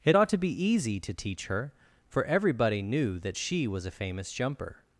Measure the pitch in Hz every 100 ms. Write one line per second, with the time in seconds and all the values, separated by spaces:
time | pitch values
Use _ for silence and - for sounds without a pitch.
0 | 156 196 214 196 180 151 190 226 120 98
1 | - 95 104 92 - 98 139 _ _ _
2 | _ - 135 180 202 120 113 104 98 139
3 | 123 90 98 - - 175 123 95 90 -
4 | 95 92 95 - 127 143 87 - _